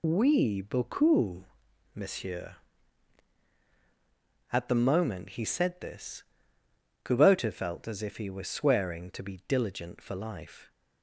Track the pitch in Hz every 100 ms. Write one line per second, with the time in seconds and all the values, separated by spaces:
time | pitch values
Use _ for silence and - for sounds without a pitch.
0 | 160 170 262 294 123 98 95 127 - -
1 | 320 262 104 90 - _ _ _ _ -
2 | 98 - 95 87 87 87 _ _ _ _
3 | _ _ _ _ _ _ _ _ _ _
4 | _ _ _ _ _ 123 - 120 123 160
5 | 156 92 104 - 110 - 180 - 82 -
6 | - - _ _ _ _ _ _ _ _
7 | - 120 165 190 110 - 90 87 - 101
8 | 107 - 101 95 90 - 147 117 92 85
9 | 90 - 101 92 - 131 110 - 87 85
10 | - 95 110 92 76 - - _ _ _